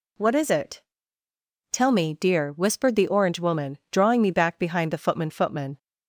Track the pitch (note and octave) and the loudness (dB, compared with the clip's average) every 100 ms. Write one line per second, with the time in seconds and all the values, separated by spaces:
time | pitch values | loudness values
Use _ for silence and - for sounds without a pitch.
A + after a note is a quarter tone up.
0 | _ _ G#3+ C#4 D#4 D#3+ - - _ _ | _ _ 0 0 0 -2 -2 -16 _ _
1 | _ _ _ _ _ _ _ - C4 A3 | _ _ _ _ _ _ _ -2 2 2
2 | D#3+ D3+ F#3 F3 C#3+ D3 G3 - C4 G#3+ | 0 0 0 0 -2 -2 -2 0 0 2
3 | F#3 G3+ F#3 E3+ E3+ D#3+ C#3 D3 _ F#3+ | 2 2 0 0 -2 -2 -6 -10 _ 0
4 | G#3 A#3+ G3+ F3+ E3+ _ F3 F3 D#3+ D#3+ | 2 2 2 2 -2 _ -4 -2 -2 -2
5 | - - D#3 - F#3 D3 C#3 C#3 _ _ | -2 -2 -4 -2 -4 -4 -8 -12 _ _